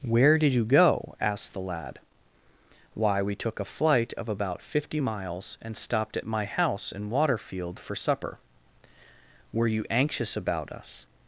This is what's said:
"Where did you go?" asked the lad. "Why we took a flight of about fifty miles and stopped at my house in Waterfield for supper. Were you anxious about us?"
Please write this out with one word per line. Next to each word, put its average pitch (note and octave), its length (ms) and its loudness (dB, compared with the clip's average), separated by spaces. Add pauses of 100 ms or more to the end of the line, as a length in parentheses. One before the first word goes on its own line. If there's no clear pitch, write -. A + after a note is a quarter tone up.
"Where B2+ 360 6
did D3+ 160 4
you A#2+ 120 4
go?" C3+ 560 4
asked G#2 320 -2
the G2 60 -6
lad. E2+ 400 -6 (920)
"Why G2+ 280 2
we G2+ 140 0
took - 240 -4
a G2+ 60 -2
flight C3+ 520 2
of A2+ 100 -6
about G2+ 340 -2
fifty - 380 -4
miles G2 640 -4
and A2+ 160 -6
stopped - 400 -2
at - 80 -4
my G#2+ 200 0
house B2 460 -2
in G#2 180 -6
Waterfield A2 720 -2
for - 160 -8
supper. - 440 -2 (1120)
Were A2+ 140 2
you A2 240 0
anxious B2 460 0
about F2 340 -2
us?" - 340 -10 (240)